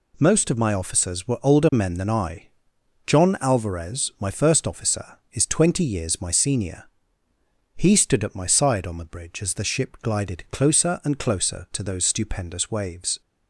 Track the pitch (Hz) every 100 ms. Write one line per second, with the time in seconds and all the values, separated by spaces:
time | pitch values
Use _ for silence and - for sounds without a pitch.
0 | _ - 151 214 - 117 110 101 92 -
1 | 95 87 - 120 135 147 151 123 95 87
2 | 95 110 85 85 - _ _ _ _ _
3 | - 147 180 196 131 127 110 87 82 135
4 | - _ 98 - 151 156 - - - -
5 | - - _ - - - 165 170 156 92
6 | 80 - 90 - 143 135 90 80 - _
7 | _ _ _ _ _ _ _ - 175 208
8 | - 120 101 95 90 - 143 107 90 85
9 | 82 90 85 - 101 - 101 - 127 -
10 | 117 104 101 92 - - 143 165 170 175
11 | 147 143 - 95 - 87 90 - 98 92
12 | - - 104 - 87 87 - 110 98 85
13 | - - _ _